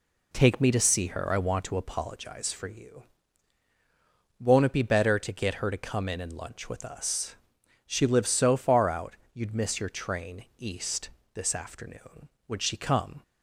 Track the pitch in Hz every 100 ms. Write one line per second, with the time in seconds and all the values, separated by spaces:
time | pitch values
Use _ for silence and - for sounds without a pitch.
0 | _ _ _ - 127 - 131 120 - -
1 | 87 - 90 98 92 95 - 92 - -
2 | 82 - - - - - 95 110 123 147
3 | - _ _ _ _ _ _ _ _ _
4 | _ _ _ _ 123 131 135 143 117 107
5 | 110 104 - 95 98 - 104 95 - 107
6 | 95 87 87 82 - - - 123 - -
7 | - - - - _ _ _ _ _ -
8 | 131 123 113 - 127 131 - 123 95 82
9 | 85 - _ 117 110 110 104 - 95 -
10 | - 90 90 90 - _ 120 90 - -
11 | - - _ - - 90 82 - - -
12 | - - - _ - 104 - 110 - 127
13 | 98 - _ _